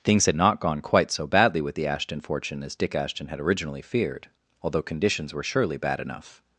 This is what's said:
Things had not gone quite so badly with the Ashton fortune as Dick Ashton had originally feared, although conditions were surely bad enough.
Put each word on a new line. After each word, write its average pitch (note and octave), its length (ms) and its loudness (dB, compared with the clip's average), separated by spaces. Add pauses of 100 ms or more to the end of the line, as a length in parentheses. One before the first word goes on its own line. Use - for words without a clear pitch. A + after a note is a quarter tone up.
Things G#2 220 6
had E2+ 100 4
not F#2 240 4
gone D#2 220 -2
quite F2 300 4
so D2+ 160 -6
badly F#2 340 4
with C#2+ 140 -4
the D#2 100 -2
Ashton D2 360 -4
fortune C#2+ 420 -6
as C#2 120 -12
Dick F2+ 200 -4
Ashton C#2+ 340 -6
had C#2+ 120 -10
originally D2+ 420 0
feared, - 460 -4 (340)
although E2 200 0
conditions D#2+ 520 -2
were C#2+ 80 -4
surely F2 340 -2
bad C2+ 240 -2
enough. - 420 -12 (160)